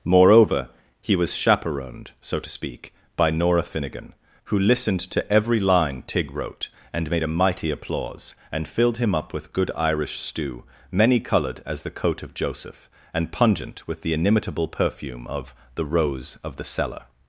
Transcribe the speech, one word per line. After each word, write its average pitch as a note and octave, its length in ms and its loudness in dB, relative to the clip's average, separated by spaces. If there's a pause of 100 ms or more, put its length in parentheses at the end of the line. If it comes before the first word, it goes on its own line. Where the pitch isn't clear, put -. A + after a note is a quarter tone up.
Moreover, F#2 640 6 (300)
he - 160 2
was F2 200 0
chaperoned, C2+ 760 -2 (100)
so - 180 -4
to - 100 -10
speak, - 440 -10 (220)
by D#2+ 140 4
Nora E2+ 320 2
Finnegan, C#2 520 -8 (320)
who G#2 120 -2
listened G2 440 2
to - 300 -4
every A2 280 2
line F2 480 2
Tig D2 240 -2
wrote, C#2 380 -8 (220)
and E2 180 -2
made E2 140 2
a D#2 40 -2
mighty F2 420 0
applause, - 640 -6 (180)
and D#2+ 160 -4
filled A#2+ 300 0
him A2 160 0
up D#2 180 -2
with - 220 -8
good F#2+ 220 0
Irish D#2 440 -2
stew, C2 440 -6 (280)
many A#2 280 4
colored D2 460 -2
as D2+ 180 -6
the - 80 -6
coat - 320 -2
of C#2 100 -14
Joseph, - 560 -8 (240)
and E2 180 -2
pungent F#2 560 0
with D#2+ 140 -6
the E2 120 0
inimitable E2+ 540 0
perfume C#2 600 -4
of C#2 260 -8 (220)
"the E2 100 -2
rose D2 560 0
of D2+ 140 -8
the D2 80 -8
cellar." - 400 -2 (240)